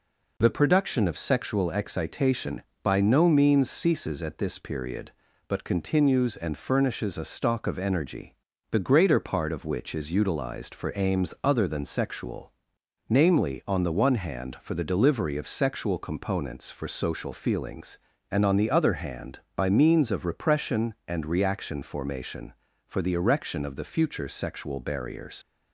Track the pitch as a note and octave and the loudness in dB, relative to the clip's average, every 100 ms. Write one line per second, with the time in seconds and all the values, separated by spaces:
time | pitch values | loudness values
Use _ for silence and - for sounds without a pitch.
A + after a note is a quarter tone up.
0 | _ _ _ _ A2+ - D3 F#3 - - | _ _ _ _ 2 4 4 4 2 0
1 | F#2+ D2+ - B2+ - G#2 F2 F2+ - - | 0 0 -2 -2 0 0 0 -2 -4 -4
2 | E2 - C3+ B2+ - C2 _ _ - G2 | -4 0 0 0 -4 -8 _ _ 0 2
3 | G2+ C3+ F3 D3 C#3+ C#3+ B2+ - E3+ E3 | 4 4 6 6 6 6 2 0 0 0
4 | - D2 D#2+ - F#2+ - - C#2+ B1 A#1 | -4 -4 -6 -4 -4 -4 -6 -6 -4 -8
5 | - _ _ _ _ G2 - F2+ - D#3 | -10 _ _ _ _ -6 0 -2 2 2
6 | C#3+ C3 B2 - E2 D2+ - C3+ C3+ - | 4 4 0 -2 -4 -4 0 2 2 0
7 | G#2 E2 D#2 - B2 A#2 - D#2 G2 F#2 | -4 -4 -8 -2 -2 0 -4 -2 0 0
8 | C#2 A1+ G1+ _ _ _ _ A2 F2 C#3+ | -2 -8 -14 _ _ _ _ -2 4 4
9 | F#3+ B2 - F#2 D#2 D#2 D2+ C2+ - D#2 | 6 2 0 -2 -2 -4 -4 -6 -4 -6
10 | D2+ F#2 G2 D#2 B1+ A1 B1+ - D#2+ G2+ | -2 0 0 0 -4 -8 -10 -6 -6 -2
11 | F#2+ F#2+ F2+ - C#3 C3 F2+ D2+ D2 - | 0 2 -2 -2 0 2 2 -2 -4 -4
12 | A2 - B1 A1 - _ _ _ _ _ | -4 -6 -10 -10 -14 _ _ _ _ _
13 | _ A#2+ E3+ E3 D#2 C2+ - F#2+ F2 E2 | _ 4 6 6 2 -2 -2 0 2 2
14 | C3 A#2+ F2+ B1 C2 - - E2+ E2 F#2 | 2 2 -2 -6 -8 -12 -6 -4 0 4
15 | C3 B2 E2 C#2+ - - C3+ - G#2+ F2+ | 4 2 -2 -4 -6 -2 -2 -2 -2 -2
16 | - D#2+ - F#2 C2+ A#1+ - - D#2 - | -4 -6 -2 -2 -2 -8 -12 -10 -8 -2
17 | F2 D#2+ C#2+ - B2+ F#2+ B1 A#1+ - - | -2 -2 -6 -4 -2 -2 -4 -10 -14 -18
18 | _ _ _ G2+ G2+ G2 A2 D3+ D3 D2 | _ _ _ 0 2 2 2 2 2 0
19 | D#2 B1 B1+ - _ - F#2+ G#2+ D#3 E3 | -6 -8 -12 -14 _ -2 4 6 6 6
20 | B2+ F#2 F2 - - D3+ - A2+ A#2 - | 4 0 -2 -2 0 0 0 -2 -2 -6
21 | - E2+ D2+ F2 G2 G2 - D2 C#2 D2 | -6 -4 0 0 0 -2 -6 -8 -6 -6
22 | C#2 C2+ B1+ C2 A1+ _ _ _ _ G2+ | -4 -6 -8 -10 -12 _ _ _ _ -2
23 | F2+ F2 F#2+ C#3+ - D#2+ C#2+ C#2 D2+ - | 0 2 2 0 -2 -4 -4 -6 -6 -2
24 | D#3+ - C#2 - F2 - - C#2 B1+ C#2+ | -2 -2 -8 -6 -6 -6 -6 -6 -4 -4
25 | A#1+ G#1+ - - - _ _ | -6 -10 -12 -14 -16 _ _